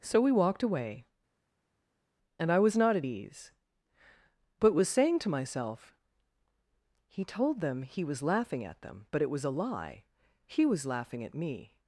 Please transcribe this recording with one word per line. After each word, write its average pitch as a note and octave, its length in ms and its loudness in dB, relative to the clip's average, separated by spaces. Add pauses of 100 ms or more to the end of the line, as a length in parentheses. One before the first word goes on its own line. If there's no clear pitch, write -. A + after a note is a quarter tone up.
So - 180 2
we C4+ 120 4
walked G3 320 4
away, B2 420 -4 (1300)
and E3 120 0
I F3 80 6
was G#3+ 180 4
not A3+ 200 4
at C#3 100 -2
ease, G#2 460 -10 (1080)
but G#3+ 140 6
was F3 140 4
saying D#4+ 320 2
to F#3 140 -2
myself, B2+ 580 -6 (1160)
"He - 160 -8
told B3+ 360 -2
them C3+ 220 -4
he E3+ 220 -6
was C#3+ 180 -6
laughing D#3+ 400 -2
at E2+ 200 -12
them, G#2 280 -16
but D3+ 100 -2
it C#3+ 100 2
was C#3 140 -4
a C#3+ 60 0
lie C3+ 540 -6 (420)
he - 180 2
was F#3 220 2
laughing A#2+ 380 -6
at - 100 -12
me." C#3 540 -8